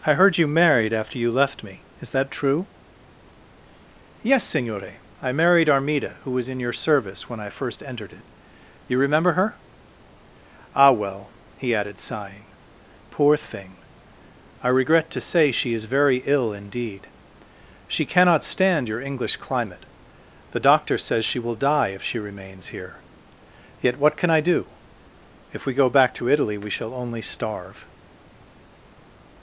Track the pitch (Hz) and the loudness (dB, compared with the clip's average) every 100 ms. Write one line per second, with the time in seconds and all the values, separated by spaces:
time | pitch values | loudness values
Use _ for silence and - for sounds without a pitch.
0 | 151 147 190 175 151 156 170 131 110 110 | 0 4 4 4 0 2 4 4 2 -2
1 | 107 123 117 120 139 - 101 95 - - | -4 -2 0 2 0 -2 -14 -16 -20 -14
2 | 120 135 135 - 139 147 196 - - - | -4 -4 -4 -2 0 0 -4 -16 -20 -20
3 | - - - - - - - - - - | -20 -20 -20 -20 -20 -20 -20 -20 -20 -20
4 | - - 214 269 - 147 117 104 95 92 | -20 -8 0 2 2 0 -2 -6 -8 -14
5 | - - 131 139 170 175 151 139 139 147 | -20 -6 -2 2 4 6 6 4 2 -2
6 | 107 - 135 127 120 131 123 117 - 143 | -2 -8 -4 -4 -4 -4 -4 -4 2 2
7 | 101 95 - 113 104 - 127 - 139 120 | 2 -10 -10 -8 -8 -6 -6 -6 -10 -10
8 | 101 92 - - - - - - - 127 | -12 -14 -20 -20 -20 -20 -20 -20 -2 0
9 | 139 151 175 160 214 - - - - - | 2 2 2 2 -2 -4 -20 -20 -20 -20
10 | - - - - - - - 131 139 117 | -20 -20 -20 -20 -20 -20 -8 4 6 6
11 | 98 98 104 - - - 127 110 101 98 | -2 -6 -16 -20 -20 -6 -2 0 -2 -6
12 | - 110 101 98 - - - - - - | -6 -6 -8 -14 -20 -20 -20 -20 -20 -20
13 | - - 147 147 - 104 95 92 - - | -16 2 2 2 -2 -12 -14 -20 -20 -20
14 | - - - - - - 127 127 131 165 | -20 -20 -20 -20 -20 -4 0 2 4 2
15 | - 135 - 170 147 117 131 113 107 131 | 2 -6 0 2 2 0 -2 -4 -2 0
16 | 143 127 131 143 117 101 101 120 117 98 | 2 2 0 0 0 -4 -8 -6 -6 -8
17 | - - - - - - - - - - | -18 -20 -20 -20 -20 -20 -20 -20 -8 -4
18 | 147 185 180 160 - - 190 170 117 110 | 0 4 4 4 0 0 2 2 -2 -6
19 | 139 131 113 - - 127 110 90 - - | -6 -4 -4 -6 -4 -2 -2 -8 -20 -20
20 | - - - - - 123 135 151 - 123 | -20 -20 -20 -20 -8 2 4 4 2 -2
21 | - 120 110 131 117 110 139 151 107 95 | 0 0 0 -2 -4 -2 0 2 0 -2
22 | - 117 104 101 98 95 - 104 90 - | -6 -4 -6 -10 -12 -14 -12 -10 -12 -14
23 | - - - - - - - - 123 135 | -20 -20 -20 -20 -20 -20 -20 -2 -2 2
24 | 147 - 170 160 156 156 - - - - | 0 2 0 2 2 0 -2 -18 -20 -20
25 | - - - - - - - 127 131 135 | -20 -20 -20 -20 -14 -6 -4 2 4 6
26 | 127 - 123 151 117 104 104 - 113 127 | 4 0 0 0 0 -4 -6 -6 -6 -6
27 | 123 117 107 - 110 101 90 104 - - | -6 -6 -6 -4 -4 -6 -10 -18 -20 -20
28 | - - - - - - - - - - | -20 -20 -20 -20 -20 -20 -20 -20 -20 -20
29 | - - - - | -20 -20 -20 -20